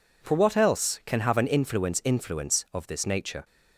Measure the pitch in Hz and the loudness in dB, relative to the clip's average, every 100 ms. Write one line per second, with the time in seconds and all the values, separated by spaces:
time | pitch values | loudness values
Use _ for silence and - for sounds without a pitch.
0 | _ _ - 156 208 214 220 113 - - | _ _ -2 2 4 4 4 2 -2 -6
1 | - 117 110 117 131 143 131 107 90 85 | -4 0 2 2 2 2 2 0 0 -2
2 | 131 123 - 80 71 - - 92 - 78 | 0 -2 -2 -6 -2 -4 -4 -10 -8 -6
3 | 98 98 - 71 - _ _ | -2 -2 -4 -12 -14 _ _